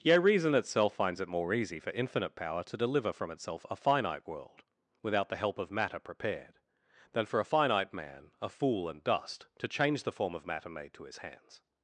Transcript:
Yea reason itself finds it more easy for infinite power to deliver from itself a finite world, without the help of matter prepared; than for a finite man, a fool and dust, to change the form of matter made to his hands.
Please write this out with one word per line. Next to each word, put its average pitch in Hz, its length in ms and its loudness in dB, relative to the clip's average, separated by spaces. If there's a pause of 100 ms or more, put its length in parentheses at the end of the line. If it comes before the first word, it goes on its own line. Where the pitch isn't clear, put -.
Yea 165 140 8
reason 175 380 4
itself 107 400 4
finds 92 260 0
it 90 60 -4
more 87 260 0
easy 101 260 -2
for 95 120 -6
infinite 113 440 -2
power 85 280 -4
to - 120 -10
deliver 120 380 0
from 87 160 -6
itself 82 400 -10
a 98 60 -4
finite 110 520 0
world, - 360 -12 (380)
without 101 260 0
the 92 80 -6
help 101 220 -2
of 90 120 -6
matter 101 300 -2
prepared; - 580 -8 (540)
than 110 140 0
for 117 140 0
a 104 60 0
finite 120 460 4
man, 73 400 -12 (100)
a 101 60 -4
fool 104 400 0
and 76 160 -8
dust, - 440 -2 (100)
to 120 100 -6
change 147 360 0
the - 80 -2
form 92 220 -4
of 78 120 -10
matter 85 240 -8
made 73 240 -12
to - 100 -16
his 67 140 -16
hands. - 440 -18 (220)